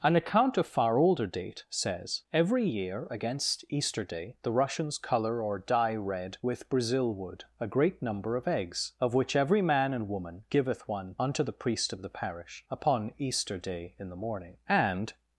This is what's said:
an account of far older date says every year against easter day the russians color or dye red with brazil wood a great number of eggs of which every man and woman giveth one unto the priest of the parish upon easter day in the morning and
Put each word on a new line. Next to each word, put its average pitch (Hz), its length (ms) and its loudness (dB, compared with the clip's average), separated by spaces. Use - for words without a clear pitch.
an 165 120 6
account 240 420 4
of 175 80 2
far 117 320 4
older 156 300 4
date 92 420 -8
says 92 540 -4
every 202 340 4
year 101 440 -2
against 117 580 -4
easter 143 340 -2
day 82 420 -6
the 120 80 0
russians 143 460 0
color 113 440 0
or 104 160 -2
dye 117 360 2
red 95 480 -4
with 123 280 -4
brazil 123 440 2
wood 95 300 -8
a 113 80 -4
great 147 340 2
number 110 360 -2
of 127 100 -4
eggs - 540 -4
of 120 120 2
which 131 220 2
every 143 240 4
man 139 320 2
and 113 160 -2
woman 95 400 -6
giveth 131 400 0
one 95 320 -4
unto 135 240 0
the - 80 -2
priest - 400 -2
of 95 80 -8
the 95 80 -10
parish - 640 -8
upon 120 480 0
easter 123 400 -4
day 87 400 -8
in 98 100 -10
the 90 80 -10
morning 92 400 -8
and 104 420 2